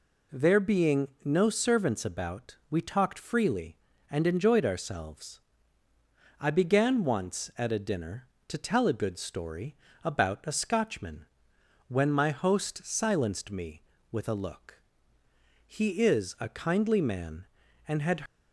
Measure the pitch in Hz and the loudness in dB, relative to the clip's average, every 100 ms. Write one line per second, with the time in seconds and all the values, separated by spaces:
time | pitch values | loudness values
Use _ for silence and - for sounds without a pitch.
0 | _ _ _ 135 156 202 202 196 160 139 | _ _ _ 2 4 4 4 4 4 2
1 | 139 _ 143 156 220 - - 233 175 107 | 0 _ 0 2 2 2 2 2 2 -2
2 | 107 87 87 95 - - _ 160 - 202 | -4 -4 -6 -6 -14 -20 _ -4 0 0
3 | 190 - - 233 202 95 82 - _ _ | 0 -2 -4 0 2 0 -6 -16 _ _
4 | _ 147 165 175 202 233 131 90 - 85 | _ 0 2 4 4 4 2 -2 -6 -10
5 | 78 80 - - _ _ _ _ _ _ | -10 -14 -18 -18 _ _ _ _ _ _
6 | _ _ - _ 147 156 175 202 233 262 | _ _ -20 _ 0 2 4 4 4 2
7 | 151 107 92 - - - 117 110 101 92 | 2 0 -2 -10 -12 -4 -2 -2 -2 -4
8 | 82 117 - _ - 156 - 226 226 120 | -4 -10 -14 _ -12 -10 -2 2 2 0
9 | 101 87 - 95 85 80 127 _ _ _ | -4 -4 -10 -8 -8 -8 -10 _ _ _
10 | 165 147 95 101 - - - 226 214 - | -4 0 0 0 -6 -6 -2 -2 -2 -6
11 | 87 76 - _ _ _ _ _ _ 127 | -10 -12 -18 _ _ _ _ _ _ 0
12 | 143 143 151 139 185 196 - - - - | 2 4 2 0 0 0 -2 -10 -8 -4
13 | 220 190 113 95 - 98 85 78 _ _ | 0 0 0 -2 -8 -8 -8 -12 _ _
14 | _ 113 110 104 95 - - - _ _ | _ -6 -4 -4 -6 -10 -20 -20 _ _
15 | _ _ _ _ _ _ _ - 214 180 | _ _ _ _ _ _ _ -4 -2 2
16 | 226 123 92 - 113 - 165 190 220 214 | 4 4 0 -8 -10 -4 0 2 4 2
17 | 139 92 82 80 - _ _ _ - 151 | 2 -2 -6 -10 -16 _ _ _ -6 -2
18 | 151 175 147 _ _ | -2 -4 -6 _ _